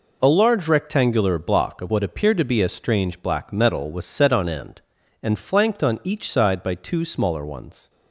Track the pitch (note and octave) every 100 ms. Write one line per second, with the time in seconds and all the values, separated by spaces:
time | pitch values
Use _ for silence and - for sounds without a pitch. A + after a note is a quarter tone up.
0 | _ _ C3+ E3+ A3+ A3+ D#3 D3+ - C#3+
1 | B2 A2+ G2 E2+ D#2+ G2 A#1 - F2+ G#2+
2 | F#2+ - G#3 G3 B2+ A#2+ F#2 - - G#2+
3 | F#2 E2+ F#2 D2+ - G2+ A#2 D#2 D2+ F2
4 | - - C#3+ A#2+ F2 D2+ A1 - _ _
5 | _ _ A2+ G#2+ - G3 A3 - C3+ A2+
6 | F#3 G#3+ - C3+ G#2 F#2+ F#2+ F#2 - E3+
7 | E3 - G2 D#2 D2 C2+ G#1+ - - _
8 | _